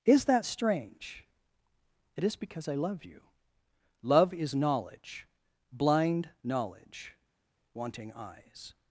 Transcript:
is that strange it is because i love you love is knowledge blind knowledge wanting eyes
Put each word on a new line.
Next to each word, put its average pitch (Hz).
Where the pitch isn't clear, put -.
is 262
that 247
strange -
it -
is 214
because 165
i 147
love 165
you 82
love 165
is 160
knowledge 135
blind 156
knowledge 120
wanting 117
eyes -